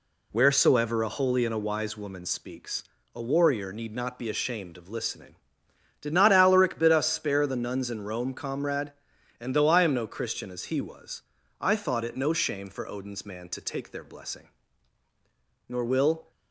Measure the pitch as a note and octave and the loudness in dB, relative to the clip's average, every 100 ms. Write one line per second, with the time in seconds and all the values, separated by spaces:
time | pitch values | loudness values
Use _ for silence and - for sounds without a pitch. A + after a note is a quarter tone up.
0 | _ _ _ A2+ C3+ C#3 D#3+ B2 A2+ A2+ | _ _ _ 2 4 4 4 4 2 0
1 | A2 - C3 B2+ A#2 A2 G#2 G#2 G#2+ G#2+ | -2 -2 0 2 0 -2 -2 -2 -4 -6
2 | G2+ F#2+ F2 - F#2+ E2+ - - - _ | -8 -8 -6 -8 -8 -14 -8 -10 -10 _
3 | _ A#2+ A#2 D#3+ E3 A#2 F#2+ G#2 A2+ A2 | _ -10 0 4 4 2 -4 -6 -6 -4
4 | B2 B2 A2+ G2+ - A2+ F2+ E2+ F2 A2+ | -6 -4 -4 -4 -4 -6 -8 -12 -8 -6
5 | - - - - _ _ _ _ _ _ | -6 -8 -16 -20 _ _ _ _ _ _
6 | D3+ E3 G#3 F#3+ F#3 F#3 F#3 - D#3+ D#3+ | -2 4 6 8 8 6 4 4 4 4
7 | - - D3+ C#3+ C#3+ B2+ A#2+ C3 A#2+ A2+ | 2 -2 0 0 0 0 -2 -2 -2 -4
8 | G#2 A2 B2+ C3 C#3 C#3 C#3+ C#3+ C#3+ _ | -2 -2 -2 -4 -6 -4 -2 -2 -4 _
9 | _ _ _ _ B2+ C#3 D3+ F3 E3+ C3 | _ _ _ _ -2 4 6 6 4 2
10 | F#2 - A#2+ - G2+ F#2 - D#3 F#2+ C#2+ | -2 -4 -4 -4 -8 -10 -4 -4 -4 -10
11 | - - _ _ _ _ D#3+ G#3+ - A#2+ | -14 -16 _ _ _ _ -2 0 0 -2
12 | A2+ C3 C#3 D#3+ - G2 G2 - G#2 G2+ | -2 -2 0 0 -2 -4 -8 -8 -8 -8
13 | G2 G2+ G#2 F2+ F2 - - D3 - F2 | -8 -10 -10 -12 -10 -10 -6 -8 -8 -14
14 | D2 D2+ - C#2+ - _ _ _ _ _ | -12 -14 -12 -12 -16 _ _ _ _ _
15 | _ _ _ _ _ _ _ B2 A#2+ C3 | _ _ _ _ _ _ _ -4 2 4
16 | D3 D#3+ - _ _ | 4 0 -8 _ _